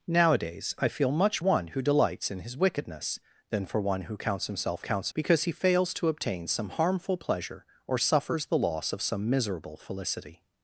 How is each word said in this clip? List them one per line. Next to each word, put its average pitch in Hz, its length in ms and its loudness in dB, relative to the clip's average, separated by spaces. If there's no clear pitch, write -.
Nowadays 156 720 2
I 139 80 2
feel 131 240 2
much 170 320 2
one 135 300 2
who 131 140 -4
delights 127 480 2
in 95 100 -4
his 120 160 -10
wickedness 139 640 -2
than 101 160 0
for 110 140 0
one 98 220 0
who 104 140 -6
counts - 300 -2
himself 90 380 -4
counts 98 340 -2
because 156 300 4
he 165 80 0
fails 180 420 2
to - 140 0
obtain 92 400 -2
some 104 220 -4
harmful 180 460 0
pleasure - 500 -4
or 127 120 0
suffers - 480 0
the 160 120 0
loss 85 340 0
of 98 100 -6
some 107 280 -2
miserable 95 460 -2
felicity. 90 680 -8